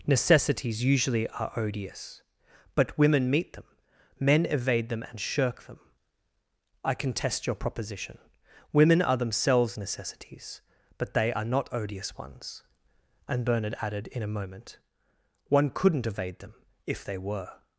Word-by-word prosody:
"Necessities 140 Hz, -5 st, +4 dB
usually 125 Hz, -4 st, +3 dB
are -, -, -6 dB
odious. 105 Hz, -4 st, -6 dB, 0.5 s
But -, -, +1 dB
women 150 Hz, -4 st, +5 dB
meet 150 Hz, +6 st, +1 dB
them. -, -, -15 dB, 0.5 s
Men 145 Hz, +4 st, +5 dB
evade 120 Hz, -5 st, 0 dB
them 115 Hz, -2 st, -4 dB
and 115 Hz, -, -13 dB
shirk 130 Hz, +1 st, -1 dB
them." -, -, -18 dB, 1.0 s
"I -, -, 0 dB
contest -, -, -2 dB
your -, -, -1 dB
proposition. 105 Hz, -3 st, -7 dB, 0.6 s
Women 165 Hz, +4 st, +7 dB
are 130 Hz, -6 st, +2 dB
themselves 120 Hz, 0 st, +2 dB
necessities; 100 Hz, -3 st, -8 dB, 0.4 s
but -, -, -5 dB
they 115 Hz, +2 st, +2 dB
are 105 Hz, -, -2 dB
not 130 Hz, +4 st, -1 dB
odious 105 Hz, -4 st, -5 dB
ones!" 65 Hz, +1 st, -12 dB, 0.6 s
And 125 Hz, -1 st, -2 dB
Bernard 115 Hz, -3 st, 0 dB
added, 105 Hz, 0 st, -4 dB
in 125 Hz, -, -7 dB
a 105 Hz, 0 st, -4 dB
moment, 95 Hz, -2 st, -9 dB, 0.7 s
"One 145 Hz, 0 st, +5 dB
could 190 Hz, +3 st, +3 dB
n't 125 Hz, -6 st, -2 dB
evade 95 Hz, -4 st, -5 dB
them, -, -, -16 dB, 0.3 s
if -, -, -5 dB
they 100 Hz, -1 st, -6 dB
were!" 95 Hz, 0 st, -7 dB
120 Hz, 140 wpm, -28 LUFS, 105-135 Hz, 1.0 s, Women